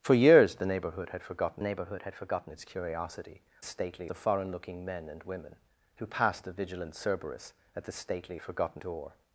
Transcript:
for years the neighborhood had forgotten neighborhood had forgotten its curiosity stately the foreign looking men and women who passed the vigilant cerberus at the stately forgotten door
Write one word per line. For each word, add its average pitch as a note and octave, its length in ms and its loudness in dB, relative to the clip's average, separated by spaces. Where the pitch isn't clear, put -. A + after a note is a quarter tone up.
for C3+ 140 6
years B2+ 400 10
the F#2+ 100 -4
neighborhood F#2 440 -2
had F2+ 120 -8
forgotten F2 420 -4
neighborhood F#2+ 400 -4
had G2 120 -10
forgotten - 400 -6
its - 120 -16
curiosity E2+ 760 -8
stately F2+ 480 -8
the D#2+ 140 -8
foreign G2 320 0
looking F2+ 340 -10
men F2 240 -8
and D#2+ 140 -12
women F2+ 320 -10
who A2 100 -8
passed G#2+ 360 0
the F#2 80 -8
vigilant F2+ 440 -6
cerberus D#2+ 580 -4
at - 80 -10
the G#2+ 80 -10
stately F2+ 480 -8
forgotten E2 420 -4
door D#2 380 -8